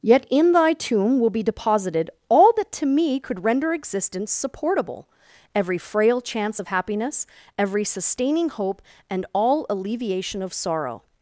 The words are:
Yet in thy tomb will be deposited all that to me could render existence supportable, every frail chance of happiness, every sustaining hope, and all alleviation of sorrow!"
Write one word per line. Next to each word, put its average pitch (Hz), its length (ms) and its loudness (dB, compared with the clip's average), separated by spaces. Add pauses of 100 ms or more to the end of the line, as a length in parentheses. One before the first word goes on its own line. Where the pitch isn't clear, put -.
Yet 247 300 4
in 320 220 4
thy 330 200 6
tomb 247 460 0
will 226 100 2
be 214 140 -2
deposited 185 640 0 (180)
all 359 300 8
that 415 160 -4
to - 120 -4
me 277 340 2
could 190 240 -6
render 269 300 0
existence 196 580 -6
supportable, - 760 -4 (460)
every 185 240 0
frail 220 440 2
chance 214 380 -6
of 190 120 -10
happiness, 208 580 -4 (320)
every 202 260 0
sustaining 277 640 -2
hope, 196 320 -4 (280)
and 185 240 -4
all 247 360 2
alleviation 202 720 -4
of 180 100 -8
sorrow!" 151 480 -4 (200)